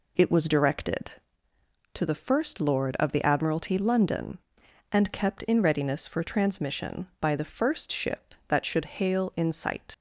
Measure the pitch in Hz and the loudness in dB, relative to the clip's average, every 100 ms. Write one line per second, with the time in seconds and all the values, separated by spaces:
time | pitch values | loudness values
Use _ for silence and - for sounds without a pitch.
0 | _ - 175 170 156 151 143 - - - | _ 2 4 4 4 4 4 0 -4 -4
1 | - - _ _ _ _ _ _ _ - | -6 -18 _ _ _ _ _ _ _ -4
2 | 156 151 - 277 320 - 147 135 131 131 | -2 -2 0 0 0 0 0 2 0 0
3 | 147 147 - 147 156 156 - 190 202 240 | 0 2 2 2 2 -2 0 0 2 2
4 | 190 - - - _ _ _ _ _ 202 | 2 0 -6 -12 _ _ _ _ _ 0
5 | 202 - 196 - - 233 180 147 139 143 | 0 0 -4 -2 0 2 4 2 0 -2
6 | - 165 165 214 196 - 143 - - - | -4 -4 -2 0 0 0 -6 -4 -8 -8
7 | 185 _ 151 147 151 - 233 320 - - | -10 _ -2 0 -4 0 0 0 -4 -4
8 | - - _ - _ 147 - 165 - - | -4 -6 _ -20 _ -2 0 -4 -4 -4
9 | 190 190 185 - 165 - - - - - | -2 0 -2 -2 -2 0 -4 -6 -12 -20